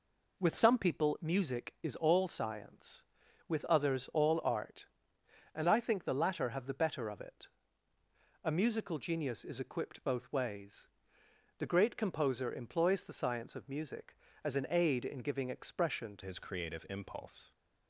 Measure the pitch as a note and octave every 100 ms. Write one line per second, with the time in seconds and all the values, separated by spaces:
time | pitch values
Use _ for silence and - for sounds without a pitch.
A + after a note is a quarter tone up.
0 | _ _ _ _ F3 - A3+ B3 F3+ -
1 | D3+ - D#3 F#3 D3+ B2 - _ D#3 -
2 | D#3+ F3+ F#3 - A2+ G#2+ G2+ - - -
3 | _ _ _ _ _ D#3 - D#3+ C#3+ C3
4 | - D#3+ D3+ D#3+ C3 A2+ - - - _
5 | _ _ _ - - - D#3+ A3+ A3+ G3+
6 | D#3+ C3+ F3 - B2+ A2+ B2+ C3+ D#3+ -
7 | A2 G2+ E2+ _ - _ _ _ _ _
8 | _ _ _ _ - D#3 A3+ A3 - D#3
9 | - E3 C#3+ A2+ - A#2+ B2+ - - -
10 | C#3+ B2+ - C#3 B2 G2+ G2+ - - _
11 | _ _ _ _ _ _ C3+ E3+ A3+ -
12 | G#3 - C#3+ A#2+ B2 A2+ A#2+ E3+ F3 F#3+
13 | - - C3+ A#2+ A#2 C3 G#2 C#3 D#3 -
14 | - _ _ - - C3+ C3+ F3 E3+ B2+
15 | B2+ C3+ A#2 C3+ B2+ B2+ - - E3+ -
16 | G#2+ G2+ G2 F2 - F#2 E2 E2 - G2
17 | F#2+ - - - - _ _ _